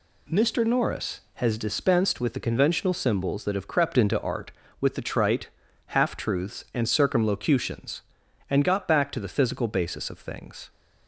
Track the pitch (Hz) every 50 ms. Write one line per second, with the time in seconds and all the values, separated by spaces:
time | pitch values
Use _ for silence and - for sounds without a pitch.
0 | _ _ _ _ _ - 151 190 226 - - 262 226 226 240 254 220 107 - -
1 | - - - - _ _ _ - 123 117 110 113 110 107 - - - 185 180 175
2 | 190 - - - 123 117 - 110 - 123 117 117 139 156 175 - - 180 175 -
3 | - 123 104 95 90 90 87 104 - 104 98 98 - - - 175 170 - - 131
4 | 107 101 113 - - 90 - 107 - - - _ _ - _ _ 135 135 - -
5 | - - - 123 107 101 117 135 - - _ _ _ _ _ _ _ - - 135
6 | 143 - - - - 120 98 90 90 104 - - - _ - 127 117 - - -
7 | 143 139 - 123 110 107 101 - - - 143 123 - - - - - - - -
8 | _ _ _ _ _ _ _ _ _ _ 139 139 143 180 185 202 - - 160 147
9 | 139 - - 117 98 95 - - 135 117 - - 127 107 - 98 85 80 - -
10 | - - - - - - - - - - - - - - _ _ _ _ _ _
11 | _